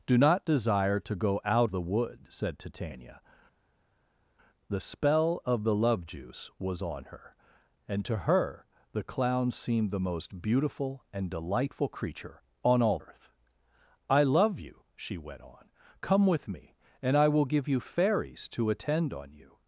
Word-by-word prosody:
"Do 125 - +5
not 150 +8 +6
desire 105 - +2
to 105 - -5
go 100 0 0
out 115 +1 +3
the 95 -1 -3
wood," 105 +7 -3
said - - -5
Titania. 60 -5 -11 1.5
The 100 - -2
spell 155 - +1
of 120 -4 0
the 110 -1 +3
love 110 -4 +2
juice 65 -7 -13
was 95 0 -4
on 85 -2 -6
her, - - -18 0.5
and 100 0 -3
to 115 -3 -1
her 90 - +1 0.3
the - - -3
clown 125 -1 0
seemed 115 -4 -1
the 100 -1 -3
most 90 0 -4
beautiful 135 +4 -1
and 95 -3 -4
delightful 100 +13 -2
creature - - -9 0.2
on 125 -1 +5
all 105 -8 +3
earth. 65 -4 -18 0.8
"I 145 +2 +6
love 190 +10 +4
you," - - -15
she - - -7
went - - -13
on. - - -22 0.3
"Come 195 +1 +4
with 165 - +1
me, 95 - -10 0.3
and 130 +3 +2
I 150 0 +7
will 150 0 +4
give 145 +1 0
you 135 -2 +2
fairies 190 - -1
to 115 -2 -1
attend 150 +8 -1
on 70 +1 -10
you." 70 -2 -24
115 Hz, 160 wpm, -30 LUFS, 95-140 Hz, 1.5 s, I